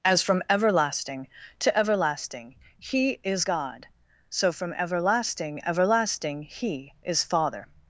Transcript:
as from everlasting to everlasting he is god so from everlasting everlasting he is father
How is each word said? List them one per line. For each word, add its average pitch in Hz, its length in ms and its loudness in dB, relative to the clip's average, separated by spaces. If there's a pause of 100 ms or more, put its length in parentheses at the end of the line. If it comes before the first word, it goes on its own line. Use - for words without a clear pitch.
as 185 200 4
from 185 260 2
everlasting 156 800 2 (300)
to - 200 2
everlasting 156 760 -2 (220)
he 262 440 -2
is 190 220 -2
god 147 480 -4 (420)
so 180 220 0
from 175 220 -6
everlasting 175 920 -2
everlasting 185 760 0
he 147 600 -6
is - 220 -2
father 143 440 0 (220)